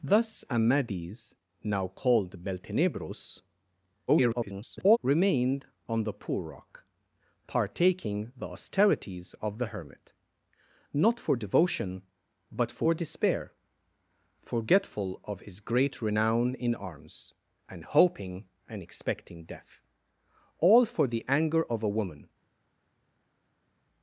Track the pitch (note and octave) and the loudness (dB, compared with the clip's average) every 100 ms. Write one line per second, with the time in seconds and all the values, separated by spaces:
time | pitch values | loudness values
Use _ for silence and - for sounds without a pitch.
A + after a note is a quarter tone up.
0 | C#3 - C3+ - - A#2 A2+ C#3 A#2 F#2 | 4 2 2 -8 -4 2 4 2 0 -4
1 | E2+ A2 - _ _ _ G#2 G2+ F#2+ - | -6 -10 -16 _ _ _ -2 -2 -2 0
2 | B2 A#2+ F2+ F2+ F#2 F#2 - A#2 F3 A#2+ | 4 4 2 -6 -6 -6 -4 0 0 -2
3 | E2 G#2 - - _ _ _ _ _ _ | -8 -8 -12 -14 _ _ _ _ _ _
4 | - D#3 A#2+ A#2 A#2 G2 - - G3 A#3 | 2 4 4 0 -4 -6 -10 -2 2 4
5 | B2+ D3 G3 C#3 B2 C3+ - _ - A2+ | 4 2 2 2 0 -2 -6 _ -4 -2
6 | G#2 - - A#2 D#2+ C2+ _ - _ _ | -2 -6 -4 -4 -4 -10 _ -20 _ _
7 | _ _ _ _ - B2+ G#2 - F3+ F#3 | _ _ _ _ -4 -2 -2 2 2 2
8 | G#2+ G2+ A2+ B2 F2+ F2+ - - G#3 D3+ | -4 -4 -6 -8 -10 -10 -6 2 4 2
9 | - F2+ F2 - G#2+ G#2+ A2+ G2+ C#2+ - | -2 -10 -10 -6 -6 -4 -6 -6 -10 -16
10 | - _ _ _ _ _ _ _ _ C#3+ | -20 _ _ _ _ _ _ _ _ 2
11 | G3 A#3 - B2 G2+ C3 F3 - G2 F#2 | 2 2 -2 -2 2 2 2 0 -4 -6
12 | _ _ _ _ _ A2 A#2 - D#3+ D#3+ | _ _ _ _ _ -4 -4 0 0 0
13 | E3 - G3+ G2+ D2+ _ _ _ _ _ | -4 -2 0 0 -6 _ _ _ _ _
14 | _ _ _ _ - A#2 A2 F#3+ - - | _ _ _ _ -4 -4 4 2 2 -4
15 | F#2+ - - F#2+ - F#2 - B2 C#3 - | -4 -4 -8 -8 -8 -14 -2 2 2 0
16 | G#2+ G#2+ A2 A#2 B2 B2+ B2 A2 G2 D2 | 0 2 4 2 0 0 -2 -2 -4 -10
17 | D#2 - - _ _ _ - F2+ D#2+ C#3+ | -14 -14 -16 _ _ _ -14 -12 0 4
18 | F3+ F3+ F#2+ F#2 - _ - G#2+ E2 - | 4 2 -8 -8 -12 _ -12 -10 -10 -6
19 | - G#2 - E2+ E2 E2+ _ - _ _ | -4 -6 -8 -14 -12 -14 _ -20 _ _
20 | _ _ _ _ _ _ F3 A#3 A#3+ - | _ _ _ _ _ _ 6 6 4 0
21 | C3 A#2 - C#3+ D#3+ D#3+ D#3+ A2+ G#2+ G#2 | 0 0 0 0 2 0 0 0 0 0
22 | G2 D2 - _ _ _ _ _ _ _ | -2 -6 -16 _ _ _ _ _ _ _
23 | _ _ _ _ _ _ _ _ _ _ | _ _ _ _ _ _ _ _ _ _